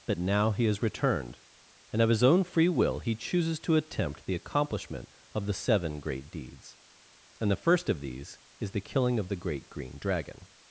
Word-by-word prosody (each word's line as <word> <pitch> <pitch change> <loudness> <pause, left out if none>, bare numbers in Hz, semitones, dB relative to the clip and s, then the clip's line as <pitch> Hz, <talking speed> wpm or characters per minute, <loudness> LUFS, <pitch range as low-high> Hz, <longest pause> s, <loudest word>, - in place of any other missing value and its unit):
But - - -1
now 100 +5 +2
he 115 +3 +1
has 105 -2 +1
returned 105 - -1 0.5
and 110 - +2
of 115 - +5
his 115 0 +3
own 170 +9 +7
free 170 -1 +3
will 180 - +2
he 115 -2 -2
chooses 165 +6 -1
to 160 - +2
attempt 155 - -2
the 95 - -1
accomplishment 145 +11 -3 0.2
of 105 -2 -3
the 105 - -1
seven 90 -7 0
great 65 +1 -7
deeds. 75 -7 -13 0.6
And 105 -2 +1
the - - +4
first 175 - +2
of 80 - 0
these 70 0 -10 0.2
is 100 - -5
the 100 - -2
killing 125 +1 +1
of 100 - -3
the 100 - -2
great 75 -6 -6
green 65 - -10
dragon.' - - -4
105 Hz, 195 wpm, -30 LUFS, 90-140 Hz, 0.6 s, own